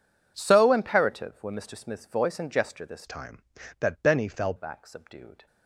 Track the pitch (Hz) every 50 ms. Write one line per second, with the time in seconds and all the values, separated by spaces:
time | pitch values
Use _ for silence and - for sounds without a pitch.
0 | _ _ _ _ _ _ _ - - - 196 208 220 247 262 233 190 - - 196
1 | 160 107 - - - - - _ - 101 101 104 - - - - - - 107 -
2 | - _ - 113 120 175 - - 170 143 - 135 107 - - - 82 73 85 -
3 | - - - 80 - 60 58 - _ _ _ - - - - _ - 101 85 _
4 | - 147 156 139 110 101 - - 101 95 92 - - 80 - _ _ - - -
5 | _ _ - 69 60 - - - - _ _ _ _